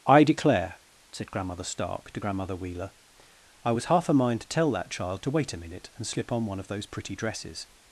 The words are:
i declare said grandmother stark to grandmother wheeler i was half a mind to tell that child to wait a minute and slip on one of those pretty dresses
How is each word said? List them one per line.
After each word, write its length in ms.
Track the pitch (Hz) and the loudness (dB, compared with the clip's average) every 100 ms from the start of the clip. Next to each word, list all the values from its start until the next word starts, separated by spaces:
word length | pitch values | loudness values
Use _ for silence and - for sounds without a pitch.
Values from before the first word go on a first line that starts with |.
| - | 10
i 160 | 143 | 8
declare 560 | 151 151 151 101 85 - _ _ _ | 8 6 4 2 0 -8 _ _ _
said 180 | - 110 | -12 -8
grandmother 340 | 107 92 90 | -6 -6 -6
stark 460 | 90 - 92 92 - | -8 -6 -6 -6 -10
to 80 | 113 | -6
grandmother 380 | 104 95 92 | -4 -4 -4
wheeler 380 | 92 92 87 98 - _ - - - - - | -6 -6 -8 -10 -12 _ -20 -20 -20 -20 -4
i 80 | 120 | 0
was 140 | 117 - | 0 4
half 220 | 165 - | 2 6
a 60 | |
mind 280 | 143 123 117 | 4 4 0
to 60 | - | -2
tell 220 | - 160 | 0 2
that 200 | 98 - | 0 -4
child 320 | - 90 95 | -6 -4 -4
to 80 | 139 | -2
wait 220 | 156 143 | -2 -2
a 40 | 85 | -8
minute 320 | 85 87 - - | -12 -14 -16 -10
and 100 | 110 | -6
slip 260 | - 110 | -6 -4
on 140 | 120 110 | -2 -2
one 140 | 98 | -4
of 80 | 92 | -6
those 180 | 101 - | -8 -6
pretty 300 | - - 98 | -10 -10 -6
dresses 500 | 110 - - 80 - - - | -6 -6 -12 -14 -16 -20 -20